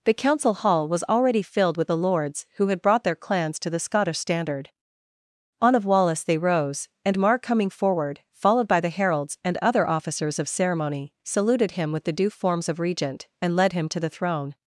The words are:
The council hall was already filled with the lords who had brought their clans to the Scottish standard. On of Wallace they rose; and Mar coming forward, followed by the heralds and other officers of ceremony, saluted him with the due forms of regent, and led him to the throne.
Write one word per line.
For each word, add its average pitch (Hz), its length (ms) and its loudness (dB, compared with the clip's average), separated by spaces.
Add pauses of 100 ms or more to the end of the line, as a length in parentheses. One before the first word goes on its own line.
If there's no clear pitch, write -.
The 226 120 2
council 269 400 0
hall 165 320 2
was 175 200 -2
already 233 360 2
filled 175 340 0
with 165 140 -2
the 165 100 0
lords 165 480 -2 (120)
who 196 100 2
had 190 160 -2
brought 208 200 4
their 170 120 0
clans 165 440 -4
to 170 100 -6
the 165 100 -2
Scottish 190 400 -2
standard. 156 500 -4 (880)
On 247 140 4
of 214 120 2
Wallace 190 360 4
they 165 160 2
rose; 156 500 0 (160)
and 196 140 0
Mar 214 220 2
coming 214 320 0
forward, 160 480 -2 (120)
followed 226 360 2
by 180 120 4
the 170 120 -2
heralds 165 520 -2
and 180 160 -2
other 226 280 2
officers 156 500 -4
of 151 100 -4
ceremony, 151 680 -4 (100)
saluted 214 480 0
him 156 200 -4
with 156 120 -4
the 170 80 -2
due 185 180 0
forms 175 400 -2
of 156 80 -6
regent, 165 500 -6 (120)
and 175 160 0
led 185 160 4
him 165 160 -2
to 170 120 -6
the 160 100 -2
throne. 151 440 -6 (200)